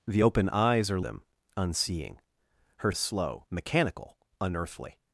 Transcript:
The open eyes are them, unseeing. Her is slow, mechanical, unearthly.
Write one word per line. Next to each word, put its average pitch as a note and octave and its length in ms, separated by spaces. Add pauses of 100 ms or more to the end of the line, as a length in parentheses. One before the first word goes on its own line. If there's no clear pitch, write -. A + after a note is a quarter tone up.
The G#2 160
open G#2+ 260
eyes A2 420
are F#2+ 120
them, A1+ 220 (340)
unseeing. E2 640 (560)
Her G#2 160
is F#2+ 80
slow, D#2 520
mechanical, - 680 (240)
unearthly. E2+ 580 (140)